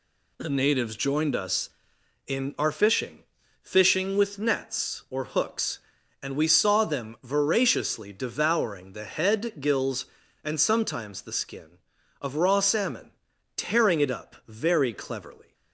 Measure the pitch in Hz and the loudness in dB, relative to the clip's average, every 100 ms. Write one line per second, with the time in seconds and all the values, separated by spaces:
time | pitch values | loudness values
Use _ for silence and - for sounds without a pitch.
0 | _ _ _ _ 165 139 139 135 117 107 | _ _ _ _ -2 2 2 2 0 -2
1 | 135 147 156 117 92 - - _ _ _ | -2 0 0 -2 -2 -4 -6 _ _ _
2 | _ _ - 135 135 - 151 - 214 - | _ _ -6 -4 -4 0 0 4 2 2
3 | 92 78 _ _ _ _ - 190 180 185 | -4 -12 _ _ _ _ 0 4 4 2
4 | 190 196 196 - 226 147 - - - - | 0 0 0 0 -2 -2 -4 -6 -6 -8
5 | _ 131 127 - - - - - _ _ | _ -6 0 0 0 -4 -6 -6 _ _
6 | _ _ 139 135 156 - 208 208 196 139 | _ _ -6 0 2 4 4 4 2 -2
7 | 110 117 113 143 147 202 - 135 113 - | -4 -12 -2 0 2 4 4 2 -2 -6
8 | 101 101 127 110 156 170 120 98 95 101 | -10 -6 -6 0 2 2 -2 -6 -12 -12
9 | 107 - 180 214 226 170 143 139 135 127 | -8 -2 0 0 -2 -2 0 2 2 -2
10 | - _ _ _ 151 151 - 226 220 147 | -8 _ _ _ -6 -2 2 2 0 -4
11 | 104 95 - - - 95 80 90 _ _ | -8 -12 -8 -8 -6 -12 -14 -20 _ _
12 | _ _ 139 143 180 202 196 220 190 110 | _ _ -6 0 4 4 2 0 -2 -6
13 | - _ _ _ _ - - 220 220 160 | -14 _ _ _ _ -10 -2 2 4 4
14 | 139 85 - - - 110 156 170 131 101 | 2 -2 -8 -20 -18 -4 0 2 2 -2
15 | - 110 73 67 - _ _ | -8 -8 -8 -18 -20 _ _